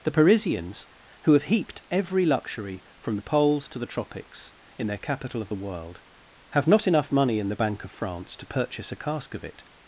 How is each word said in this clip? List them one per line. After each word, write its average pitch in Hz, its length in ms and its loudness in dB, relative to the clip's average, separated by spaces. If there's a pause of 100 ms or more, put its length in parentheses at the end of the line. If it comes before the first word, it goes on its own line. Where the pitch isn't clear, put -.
The 151 80 0
Parisians, 151 760 2 (360)
who 156 100 8
have 143 100 6
heaped - 480 -2
every 185 340 0
luxury, 101 580 -2 (160)
from 110 160 -2
the 98 60 -4
poles 147 480 2
to - 100 -12
the 120 60 -4
tropics, - 680 -10 (240)
in 117 100 -2
their 104 100 -2
capital 127 440 -4
of 98 100 -6
the 107 60 -4
world, 90 460 -8 (500)
have 143 160 2
not 214 200 4
enough 160 240 2
money 131 280 2
in 101 100 -2
the 104 80 -2
Bank 104 280 -2
of 95 60 -14
France 90 460 -8
to - 100 -16
purchase - 460 -4
a 101 40 -6
cask 147 380 -6
of 92 80 -8
it. 80 200 -14 (240)